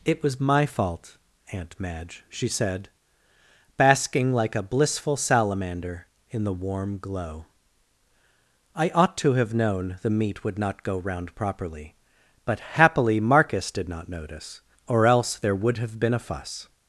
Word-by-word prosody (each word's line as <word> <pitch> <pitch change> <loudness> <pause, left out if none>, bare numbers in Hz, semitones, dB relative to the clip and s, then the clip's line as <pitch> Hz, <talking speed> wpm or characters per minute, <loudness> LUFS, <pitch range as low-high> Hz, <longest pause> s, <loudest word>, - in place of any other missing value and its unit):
"It 160 0 0
was 140 -4 -1
my 140 +1 +4
fault, 90 - -5 0.3
Aunt 90 -4 -11
Madge," 85 -3 -10
she - - -4
said, 95 0 -3 0.9
basking 135 -1 +4
like 115 -2 0
a 110 - -1
blissful 145 +6 0
salamander 95 -9 -1 0.2
in 110 -4 -4
the 100 - -2
warm 95 +2 -6
glow. 85 -5 -9 1.3
"I 160 +3 0
ought 170 +2 +4
to 140 -4 +3
have 120 -3 0
known 95 -5 -1
the 115 - -1
meat 110 -2 -2
would 105 -2 -5
not 100 -2 -4
go 95 -2 -3
round 90 -2 -8
properly; 90 -7 -7 0.5
but - - -2
happily 135 -9 +5
Marcus 115 - +4
did 95 -3 -6
not 85 0 -10
notice, 80 -3 -12 0.3
or 115 -2 +4
else 120 0 +4
there 100 -3 0
would 120 +5 0
have 115 -2 -7
been 115 +1 +2
a 120 - 0
fuss. 125 - -10
105 Hz, 155 wpm, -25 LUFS, 90-125 Hz, 1.3 s, happily